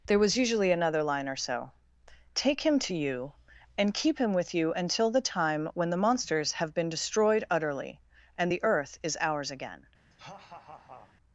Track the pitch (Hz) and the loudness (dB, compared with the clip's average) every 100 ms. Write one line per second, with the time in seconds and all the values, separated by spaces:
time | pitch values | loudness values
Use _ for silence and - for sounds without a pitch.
0 | - 208 208 226 247 226 190 170 165 156 | 2 4 4 2 2 2 2 4 2 2
1 | 151 143 139 135 - 120 131 _ _ _ | 0 0 -2 -6 -4 -6 -6 _ _ _
2 | - - - - 262 294 311 285 - 175 | -20 -20 -10 0 0 2 2 2 0 -2
3 | 143 127 135 - _ - - - 202 - | -2 -2 -6 -14 _ -20 -10 0 0 2
4 | 311 302 226 185 175 175 160 175 180 - | -2 0 0 0 0 0 0 0 -2 0
5 | 226 247 - 190 160 151 151 170 170 175 | 2 2 0 0 0 0 -2 -2 0 2
6 | 214 254 - 156 151 - 160 165 165 160 | 2 2 0 0 0 -2 -2 -2 -2 -4
7 | - 220 214 214 214 165 151 139 135 - | -2 2 4 2 0 -2 0 -4 -8 -14
8 | _ - - - 175 175 226 175 185 - | _ -20 -18 -4 -2 2 2 2 0 -8
9 | 165 - 160 151 139 135 123 85 - _ | -6 -2 -2 -2 -6 -8 -12 -12 -20 _
10 | _ _ - 196 - 170 - 151 135 127 | _ _ -18 -18 -20 -20 -20 -20 -20 -20
11 | 101 _ _ | -20 _ _